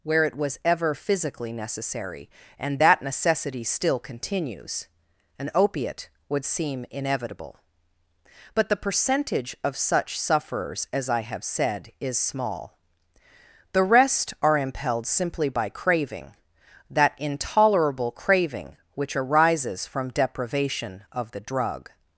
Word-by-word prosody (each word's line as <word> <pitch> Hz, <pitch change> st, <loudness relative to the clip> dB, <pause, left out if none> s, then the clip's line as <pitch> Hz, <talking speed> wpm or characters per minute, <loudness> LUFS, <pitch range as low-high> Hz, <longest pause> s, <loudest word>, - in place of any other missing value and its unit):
Where 160 Hz, 0 st, +3 dB
it 150 Hz, -5 st, -1 dB
was 145 Hz, -2 st, -2 dB
ever 165 Hz, -3 st, +2 dB
physically 150 Hz, -, -2 dB
necessary, 110 Hz, 0 st, -5 dB, 0.3 s
and 140 Hz, +2 st, -4 dB
that 155 Hz, -, +7 dB
necessity 140 Hz, -2 st, 0 dB
still 130 Hz, +3 st, +2 dB
continues, 125 Hz, -, -5 dB, 0.5 s
an 140 Hz, +2 st, -6 dB
opiate 200 Hz, +3 st, 0 dB, 0.2 s
would 140 Hz, -1 st, -2 dB
seem 140 Hz, -7 st, 0 dB
inevitable. 135 Hz, -3 st, -5 dB, 1.0 s
But 220 Hz, -2 st, +2 dB
the 210 Hz, -, +2 dB
percentage 205 Hz, -, 0 dB
of -, -, -2 dB
such -, -, +1 dB
sufferers, -, -, -1 dB
as 135 Hz, -1 st, -2 dB
I 120 Hz, -1 st, +1 dB
have 110 Hz, -, -9 dB
said, -, -, -1 dB
is 130 Hz, -3 st, -1 dB
small. -, -, -2 dB, 1.0 s
The 190 Hz, -, +5 dB
rest 245 Hz, +6 st, +6 dB
are 155 Hz, 0 st, +5 dB
impelled 130 Hz, -4 st, -3 dB
simply 165 Hz, 0 st, +2 dB
by 120 Hz, -4 st, -2 dB
craving 165 Hz, -7 st, -1 dB, 0.6 s
that 145 Hz, -1 st, +5 dB
intolerable 150 Hz, -, +2 dB
craving 180 Hz, -, 0 dB, 0.2 s
which 140 Hz, 0 st, -4 dB
arises 150 Hz, -, +3 dB
from 130 Hz, -1 st, -5 dB
deprivation 125 Hz, -5 st, -2 dB
of 120 Hz, -3 st, -6 dB
the 100 Hz, -, -9 dB
drug. 130 Hz, +4 st, -4 dB
140 Hz, 120 wpm, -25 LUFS, 125-165 Hz, 1.0 s, that